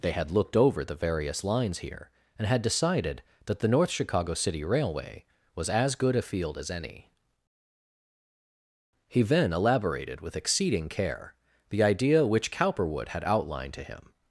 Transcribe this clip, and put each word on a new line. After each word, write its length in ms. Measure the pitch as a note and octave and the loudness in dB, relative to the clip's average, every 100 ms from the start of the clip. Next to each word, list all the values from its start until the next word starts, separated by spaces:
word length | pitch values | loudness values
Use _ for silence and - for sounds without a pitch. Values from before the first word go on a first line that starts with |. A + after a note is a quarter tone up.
They 100 | F2+ | -2
had 200 | E2+ D2+ | -2 0
looked 260 | G2 F#2+ A2 | 0 2 4
over 260 | C3+ D#2 | 4 2
the 120 | C#2 | -6
various 480 | D2 E2+ D#2+ C#2+ C#2 | -4 -2 0 -2 -4
lines 360 | G2 A2+ A2+ E2+ | -2 0 -2 -4
here, 300 | - - - _ _ - | -8 -12 -16 _ _ -4
and 100 | G#2+ | 0
had 140 | B2+ | 2
decided 600 | G#2+ - E3 F3 D2+ C#2+ _ _ | 2 0 2 0 -2 -6 _ _
that 140 | - G2+ | -6 0
the 80 | A2 | 4
North 240 | B2+ F3 | 4 4
Chicago 420 | - - F#2 E2+ | 0 0 0 0
City 300 | E2 - D#2+ | -2 -2 -2
Railway 640 | D#2 C3 A#2+ D2 A#1 - _ _ _ | 0 0 0 -4 -8 -16 _ _ _
was 140 | - E2 | -6 0
as 260 | G#2+ C3+ | 2 2
good 200 | C3 B2+ | 2 2
a 60 | B2 | 2
field 360 | - G2 E2+ - | 0 -4 -4 -6
as 140 | F2+ | -8
any. 400 | F2 - - _ _ _ _ _ _ _ _ _ _ _ _ _ _ _ _ _ _ _ _ _ | -8 -8 -14 _ _ _ _ _ _ _ _ _ _ _ _ _ _ _ _ _ _ _ _ _
He 140 | B2 | 0
then 320 | A2 D#3 A#2 | 4 4 2
elaborated 680 | E2 G#2+ B2+ G2 C2+ C2+ C2 | 2 4 2 0 -4 -8 -8
with 160 | D#2+ - | -8 -6
exceeding 520 | - - G3 F#2+ D#2 | -2 0 2 0 -2
care 460 | - F#2 A#1+ - _ _ _ _ | -2 -2 -4 -12 _ _ _ _
the 140 | G#2 | 2
idea 420 | G#2 G2 C3 D#3+ | 4 4 4 4
which 260 | B2+ A2 - | 4 2 0
Cowperwood 580 | - G2 - E2+ D2 A1+ | -2 0 0 -2 -2 -6
had 140 | F2 | -6
outlined 500 | - G#2+ D2+ C#2 C2+ | 0 0 0 -6 -8
to 100 | - | -10
him. 280 | - - - _ _ | -12 -14 -16 _ _